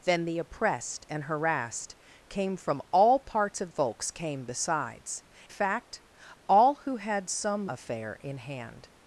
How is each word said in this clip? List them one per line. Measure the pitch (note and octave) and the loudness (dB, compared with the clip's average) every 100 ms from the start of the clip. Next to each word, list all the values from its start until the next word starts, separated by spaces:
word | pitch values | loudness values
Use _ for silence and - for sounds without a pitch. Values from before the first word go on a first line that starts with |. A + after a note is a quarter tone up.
Then | F3 F3 | 2 2
the | E3+ E3 | 0 -4
oppressed | D#3+ - A3 B2+ - - - | -6 0 0 0 -6 -12 -8
and | D3+ | -8
harassed | D3 D#3 D#3+ D3+ A#2 - - - - - - | -4 0 0 0 -2 -8 -12 -18 -20 -20 -10
came | G3+ F#3+ F#3 | -4 -4 -4
from | - C#3 - | -2 -4 2
all | F#3 A3 C4 | 6 6 6
parts | - A3 G3+ - | 2 -2 0 -2
of | F3+ | -6
folks | - C3 G#2 - | 0 0 0 -8
came | - D#3+ C#3 B2 | -6 -6 -6 -6
besides; | B2 - D#3 A#2+ A2+ - - - - - | -6 -2 -2 -2 -10 -12 -12 -14 -20 -20
fact, | - G3 A3+ - - - - - - - | -2 0 0 -6 -20 -20 -20 -20 -16 6
all | G3 B3+ | 8 8
who | C#4+ - B3 | 4 -6 -6
had | G#3 G3+ F#3 | -2 -2 -2
some | - G#3 G#3 G3 | -4 -2 -2 -4
affair | B2+ - A#2 A2 - | -8 -6 -6 -6 -8
in | C#3+ C3+ | -10 -10
hand. | A#2+ C3+ A#2 - - - | -10 -12 -12 -16 -20 -20